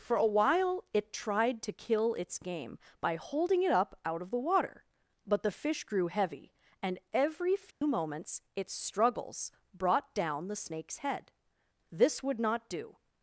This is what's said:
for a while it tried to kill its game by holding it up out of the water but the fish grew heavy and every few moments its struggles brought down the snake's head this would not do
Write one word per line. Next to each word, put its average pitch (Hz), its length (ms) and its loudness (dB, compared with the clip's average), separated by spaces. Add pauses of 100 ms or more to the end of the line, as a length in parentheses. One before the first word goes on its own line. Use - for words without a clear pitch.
for 240 160 0
a 220 80 4
while 320 600 2 (100)
it 208 180 0
tried 226 480 0
to - 100 -6
kill 220 460 0
its - 240 -6
game 165 400 -8 (220)
by 165 160 0
holding 349 460 0
it 359 100 2
up 190 320 2
out 165 160 -2
of 180 100 -8
the 240 80 0
water 330 460 0 (420)
but 208 160 2
the 208 80 2
fish - 320 -4
grew 185 240 0
heavy 165 460 -2 (280)
and 185 200 -4 (120)
every 320 440 2
few - 280 -8
moments 165 560 -2 (140)
its - 180 -6
struggles - 760 -2 (220)
brought 185 420 0
down 165 320 -2
the 208 80 -6
snake's - 440 -10
head - 340 -6 (580)
this 226 320 4
would 262 160 0
not 226 300 -2
do 160 260 -8 (280)